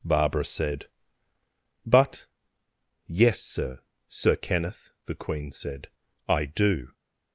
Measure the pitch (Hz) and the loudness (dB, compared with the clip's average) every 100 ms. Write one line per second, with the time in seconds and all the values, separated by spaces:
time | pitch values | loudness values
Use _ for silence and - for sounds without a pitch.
0 | 85 76 76 76 71 - 76 73 - _ | 2 2 2 0 -4 -2 -4 -4 -10 _
1 | _ _ _ _ _ _ _ _ 113 127 | _ _ _ _ _ _ _ _ 4 4
2 | 139 - - _ _ _ _ _ _ _ | 4 -6 -20 _ _ _ _ _ _ _
3 | - 85 117 104 - - 69 65 _ _ | -8 4 4 4 -4 -4 -6 -8 _ _
4 | _ - 98 76 - 87 85 - - _ | _ 0 0 0 0 -2 -2 -8 -20 _
5 | - 82 - 76 73 - - 69 - _ | -12 -10 -6 -6 -6 -8 -8 -8 -14 _
6 | _ _ - 80 73 - 104 80 64 _ | _ _ -2 -2 0 0 2 0 -6 _
7 | _ _ _ | _ _ _